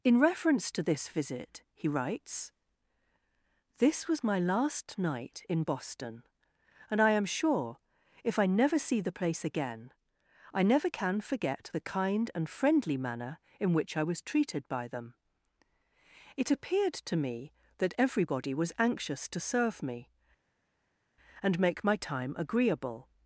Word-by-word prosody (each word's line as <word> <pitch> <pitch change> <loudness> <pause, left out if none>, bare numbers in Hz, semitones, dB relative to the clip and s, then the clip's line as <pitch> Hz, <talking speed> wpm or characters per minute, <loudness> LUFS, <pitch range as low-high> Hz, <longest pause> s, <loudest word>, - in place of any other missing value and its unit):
In 245 -2 +7
reference 315 - +4
to - - -2
this 160 -5 0
visit, 135 -6 -5
he 165 - -3
writes: 145 -1 -2 1.3
"This 280 +8 +4
was 320 -5 0
my 205 -4 +2
last 230 +11 0
night 150 -10 -4
in 170 -3 0
Boston, 125 -5 -5 0.7
and 215 - 0
I 220 0 +8
am 210 -1 +3
sure, 300 - 0 0.5
if 230 -1 0
I 205 - +5
never 265 - +4
see 255 -4 +2
the 190 -2 -3
place 170 -3 -2
again, 130 -6 -5 0.6
I 190 - +3
never 275 - +5
can 200 - -1
forget 210 - -3
the 165 - -5
kind 200 +4 0
and 165 -2 -3
friendly 275 - +3
manner 125 +3 -6 0.2
in 190 -4 +2
which 155 0 0
I 155 - +2
was 170 +1 -2
treated 290 - -1
by 125 -3 -4
them. 120 0 -10 1.2
It 260 -3 0
appeared 365 +6 +1
to 170 - -2
me 135 -1 -4 0.3
that 185 -1 +1
everybody 170 - +1
was 165 +4 0
anxious 230 - +1
to 175 - -4
serve 240 -7 +1
me, 120 -4 -7 1.3
and 190 -2 +2
make 180 0 +2
my 205 +1 +4
time 135 -6 -4
agreeable. 170 - 0
180 Hz, 145 wpm, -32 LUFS, 145-235 Hz, 1.3 s, I